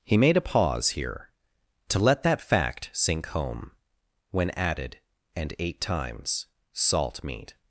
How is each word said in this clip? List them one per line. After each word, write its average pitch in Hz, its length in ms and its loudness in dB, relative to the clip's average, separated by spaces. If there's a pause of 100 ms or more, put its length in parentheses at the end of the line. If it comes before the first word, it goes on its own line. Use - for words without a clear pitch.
He 107 140 4
made 151 200 6
a 175 40 4
pause 71 480 2
here, - 400 -6 (600)
to 98 100 0
let 127 240 4
that 160 180 2
fact - 520 0
sink 80 340 -2
home, 60 440 -4 (600)
when 90 200 2
added 76 460 -4 (380)
"and 78 240 -4
eight 85 220 -4
times 65 680 -4 (260)
salt - 500 0
meat." 65 320 -10 (160)